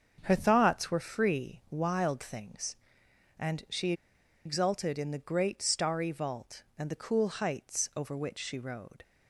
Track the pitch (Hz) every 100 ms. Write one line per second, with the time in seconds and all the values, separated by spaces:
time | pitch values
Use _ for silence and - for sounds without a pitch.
0 | _ - - 185 - 226 208 - - 170
1 | - - 220 143 120 - _ 156 170 180
2 | 175 135 - 117 104 - - - _ _
3 | _ _ _ - 156 156 - - 180 175
4 | _ _ _ _ 160 151 185 202 170 147
5 | 147 147 - 170 190 - - - 160 165
6 | 165 147 147 120 - - _ - 151 160
7 | - 226 214 - 196 139 _ - - -
8 | 143 143 147 - - 131 127 120 - -
9 | - _